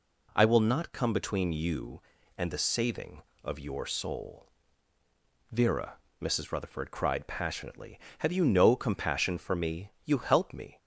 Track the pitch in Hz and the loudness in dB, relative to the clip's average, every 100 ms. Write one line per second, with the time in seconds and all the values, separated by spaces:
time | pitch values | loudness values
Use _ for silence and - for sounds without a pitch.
0 | _ _ _ - 110 117 110 135 - - | _ _ _ 2 6 6 6 2 -4 -2
1 | 120 107 - 98 90 78 85 73 58 135 | 0 0 -2 -2 0 0 -2 -2 -6 -14
2 | _ _ _ - 87 - - - 117 101 | _ _ _ -6 -4 -2 -2 0 -2 -2
3 | - 82 - _ - 76 71 67 67 - | -10 -14 -20 _ -8 -6 -6 -6 -4 -6
4 | 92 65 50 50 - _ _ _ _ _ | -4 -6 -8 -16 -20 _ _ _ _ _
5 | _ _ _ _ _ 110 120 69 - - | _ _ _ _ _ 2 2 2 -4 -14
6 | _ _ 80 - 76 76 - - 69 - | _ _ -4 -4 -4 -8 -6 -8 -8 -2
7 | 76 67 - - 82 - - - 107 107 | -2 -2 -4 -4 -4 -4 -12 -12 -16 -16
8 | - - 165 180 156 90 98 127 123 98 | -20 -4 -2 2 4 8 8 6 0 -2
9 | 82 71 - 87 - 90 82 82 101 _ | -2 -2 -2 -4 -4 -2 -2 -4 -10 _
10 | - 143 - 147 - - 98 - | -2 -2 4 4 4 -10 -14 -16